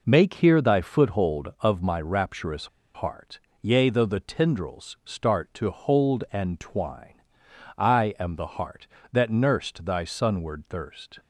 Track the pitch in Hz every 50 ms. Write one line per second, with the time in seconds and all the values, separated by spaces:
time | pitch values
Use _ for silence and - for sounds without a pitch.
0 | _ 120 123 156 196 185 - - - 170 160 160 131 120 104 95 87 - - 151
1 | 143 110 85 107 95 80 76 73 73 - - _ - 110 104 87 90 92 85 85
2 | 76 80 95 98 92 - - - - 85 78 71 - - _ _ _ _ _ -
3 | - 80 - - _ _ - - _ _ _ _ - 98 120 127 131 131 107 120
4 | 113 98 101 98 _ - - - 160 170 147 98 82 67 64 - - - - _
5 | _ - - - - 117 107 87 78 _ _ - 117 98 - - - - 143 143
6 | 139 139 135 117 - - - 101 95 90 87 - - - - 101 87 76 65 60
7 | - - _ _ _ _ _ _ _ _ - - - - - - 101 113 123 120
8 | 110 107 101 - 90 87 85 80 82 - - - 87 - - - - _ _ -
9 | - - - 123 123 110 110 113 127 143 131 - - - _ - 85 90 90 87
10 | 85 - - - 123 113 101 90 82 80 76 76 - _ - 87 76 - - -
11 | - _ - - _